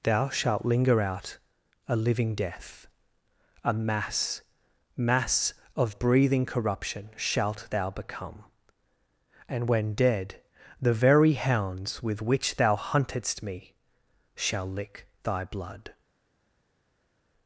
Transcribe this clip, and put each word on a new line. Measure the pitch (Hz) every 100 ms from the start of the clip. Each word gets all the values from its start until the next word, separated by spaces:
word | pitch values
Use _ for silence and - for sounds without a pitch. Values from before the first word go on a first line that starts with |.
Thou | - 110 135
shalt | - 127 107
linger | 120 120 127 117
out | 98 92 - - _ _ _ _ -
a |
living | 117 113 117 113
death | 104 92 - - - - _ _ _ _ _ _ _
a | 120
mass | 110 110 107 - - - - _ _ _ _ _
mass | - 120 127 123 - - - _
of | - 117 -
breathing | 123 131 139 131
corruption | 127 127 107 95 - 104 107 -
shalt | - - 104 104 -
thou | 104 95
become | 95 - - 80 90 - _ _ _ _ _ _ _ _ _ -
and | 127 117
when | 117 107
dead | 104 127 104 95 - _ _ - -
the | 123
very | 113 127 147 156
hounds | 127 127 117 98 92 98 -
with | 113 104
which | 107 131 - -
thou | 117
huntedst | 104 - 147 131 127 - -
me | 104 92 - _ _ _ _ _ _
shall | - - 101 95
lick | 95 98 - - _
thy | - 92
blood!" | 92 101 90 101 - _ _ _ _ _ _ _ _ _ _ _ _ _ _ _